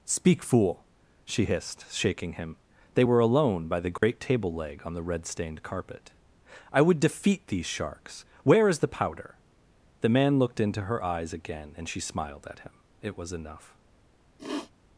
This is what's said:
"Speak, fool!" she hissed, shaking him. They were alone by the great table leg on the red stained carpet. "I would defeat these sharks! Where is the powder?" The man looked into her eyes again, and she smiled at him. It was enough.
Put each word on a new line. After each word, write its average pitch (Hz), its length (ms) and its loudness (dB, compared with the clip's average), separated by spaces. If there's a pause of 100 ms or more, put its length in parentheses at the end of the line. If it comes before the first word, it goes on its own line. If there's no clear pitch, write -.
"Speak, - 360 4
fool!" - 460 2 (380)
she - 200 0
hissed, - 480 -6
shaking 90 400 -4
him. 80 240 -10 (380)
They 123 80 6
were 120 180 6
alone 117 480 4
by 87 140 -2
the 87 80 -2
great 107 320 0
table 98 340 -2
leg 78 320 -8
on 85 80 -8
the 85 80 -6
red 85 240 -4
stained 80 380 -8
carpet. - 500 -12 (580)
"I 139 100 4
would 165 180 6
defeat 180 480 0
these 87 180 -4
sharks! - 580 -10 (200)
Where 208 240 8
is 170 100 2
the - 100 0
powder?" - 520 -6 (640)
The 117 80 2
man 139 280 4
looked 127 220 2
into 104 220 0
her 110 200 -4
eyes 85 320 -4
again, 76 420 -12
and 80 140 -10
she 92 100 -8
smiled 71 460 -8
at - 140 -16
him. - 180 -20 (240)
It 104 160 -8
was 87 160 -10
enough. 78 420 -14 (1200)